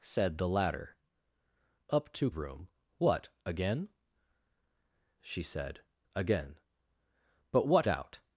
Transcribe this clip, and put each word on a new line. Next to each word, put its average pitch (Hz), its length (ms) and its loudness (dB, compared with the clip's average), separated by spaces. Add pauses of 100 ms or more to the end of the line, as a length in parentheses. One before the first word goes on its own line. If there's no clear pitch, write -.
said 92 360 0
the 90 120 0
latter. 90 460 0 (920)
"Up 147 240 0
to 135 180 0
Room." 73 380 -8 (300)
"What, 139 300 2 (160)
again," 95 440 -2 (1300)
"She - 220 -8
said, 69 380 -6 (340)
"again." 87 440 0 (920)
"But 127 160 4
what 165 180 4
out?" 71 320 -4 (180)